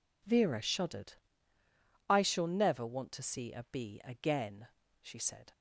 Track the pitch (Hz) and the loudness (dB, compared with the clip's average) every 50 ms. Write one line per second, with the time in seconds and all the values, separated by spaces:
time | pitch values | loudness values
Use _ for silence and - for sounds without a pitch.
0 | _ _ _ _ _ 196 233 240 226 170 123 107 - - - - 180 160 - 101 | _ _ _ _ _ 4 6 6 6 4 2 0 -2 -2 -2 0 -2 -4 -4 -10
1 | 95 - - _ _ _ _ _ _ _ _ _ _ _ _ _ _ _ _ _ | -10 -12 -18 _ _ _ _ _ _ _ _ _ _ _ _ _ _ _ _ _
2 | _ - 202 202 196 - - 185 170 165 175 196 214 185 143 123 117 113 120 131 | _ 6 6 6 6 4 2 0 0 0 2 4 4 4 4 0 -4 -4 -4 -6
3 | 127 - - - 127 - - 135 120 113 - 120 117 _ - 131 120 104 101 - | -6 -6 -10 -10 -8 -8 -6 -6 -8 -8 -8 -10 -12 _ -6 -6 -6 -6 -10 -12
4 | - - 123 - - 156 147 139 117 104 101 101 113 - _ _ _ _ _ _ | -14 -14 -14 -4 0 0 0 0 -2 -6 -8 -14 -18 -20 _ _ _ _ _ _
5 | _ - - 113 - - 107 - 117 - _ _ | _ -16 -10 -6 -6 -6 -6 -8 -20 -20 _ _